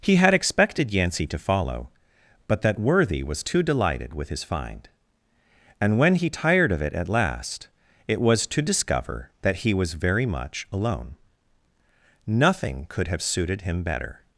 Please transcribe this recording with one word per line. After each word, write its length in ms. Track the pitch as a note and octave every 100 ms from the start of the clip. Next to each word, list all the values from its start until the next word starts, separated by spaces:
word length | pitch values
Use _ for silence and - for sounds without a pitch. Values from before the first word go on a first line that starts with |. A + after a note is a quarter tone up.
He 140 | -
had 180 | F#3 F#3
expected 580 | F#3+ - - G#3 - B2+
Yancey 360 | G2 F2 - D2+
to 100 | D#2
follow, 540 | - G2 C#2 A#1+ A#1+ _ _ _ _ _ -
but 160 | A2
that 160 | A2+ G#2
worthy 440 | G#2+ F#3 A2+ D2
was 220 | C2+ D2
too 200 | - F3+
delighted 500 | E3 C#3 F#2 B1+ C#2
with 160 | D#2 D2
his 160 | D2
find, 420 | - D#2+ A#1 A1 - _ _ _ _ _ _ _ _ _
and 180 | G#2 G#2+
when 160 | D#3+
he 140 | F3+ E3+
tired 420 | - D#3 F#3 D#3
of 100 | D#2+
it 120 | D2
at 160 | D#2+ E2+
last 580 | A2+ F2+ A#1+ - - - _ _ _ -
it 140 | A2+
was 260 | A#2 A2+ -
to 140 | -
discover 680 | D#3 G3 - B1+ - A#1 - _
that 160 | G2 F#2+
he 160 | A#2
was 200 | F#2+ F2
very 320 | D#2 F2+ G2+
much 420 | B2+ C#2+ C2+ - -
alone. 420 | G2 A2+ D2+ A#1+ C#2+ _ _ _ _ _ _ _ _ _ _
Nothing 640 | - A2+ D#3+ F#3 - C2+ D2
could 180 | - E2+
have 120 | F2+
suited 400 | - - E2+ G2
him 200 | F#2 F2
better. 400 | E2+ C2+ A1+ - _